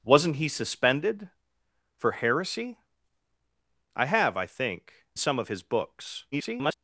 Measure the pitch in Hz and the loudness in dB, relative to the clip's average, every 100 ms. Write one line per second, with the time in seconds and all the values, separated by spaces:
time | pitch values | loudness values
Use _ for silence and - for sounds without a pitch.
0 | 110 147 170 143 156 - 113 - 127 139 | 8 8 8 -2 -4 -4 -8 2 2 4
1 | 185 208 196 _ _ _ _ _ _ _ | -2 -4 -12 _ _ _ _ _ _ _
2 | 117 - 117 139 185 - 247 233 _ _ | -2 0 0 0 -2 -8 -10 -12 _ _
3 | _ _ _ _ _ _ _ _ _ - | _ _ _ _ _ _ _ _ _ -4
4 | 135 220 156 95 90 - 127 87 - - | 0 2 2 0 -6 -4 -4 -4 -12 -20
5 | _ - 156 131 104 98 - 117 82 - | _ -6 -2 -2 -4 -8 -2 -2 -2 -12
6 | - - - 143 - 240 294 - | -16 -16 -10 -8 -8 -4 -4 -4